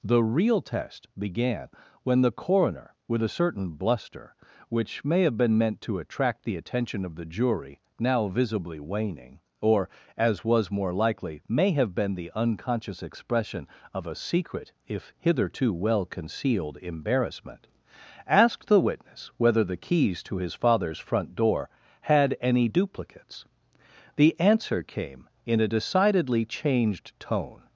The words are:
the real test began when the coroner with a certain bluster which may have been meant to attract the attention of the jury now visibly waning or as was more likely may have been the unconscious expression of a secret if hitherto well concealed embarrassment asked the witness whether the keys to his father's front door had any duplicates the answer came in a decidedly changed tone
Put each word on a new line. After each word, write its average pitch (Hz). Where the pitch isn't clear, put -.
the 117
real 170
test -
began 101
when 127
the 123
coroner 113
with 113
a 110
certain 104
bluster 85
which -
may 165
have 139
been 113
meant 110
to 101
attract 123
the 104
attention 104
of 82
the 85
jury 82
now 120
visibly 95
waning 76
or 107
as 113
was 113
more 98
likely 92
may 165
have 131
been 98
the 87
unconscious 113
expression 98
of 87
a 80
secret -
if -
hitherto 127
well 98
concealed 85
embarrassment 87
asked 202
the 208
witness -
whether 113
the 90
keys 123
to -
his 90
father's 95
front 92
door 95
had 143
any 123
duplicates -
the 156
answer 175
came 67
in 117
a 110
decidedly 127
changed 117
tone 110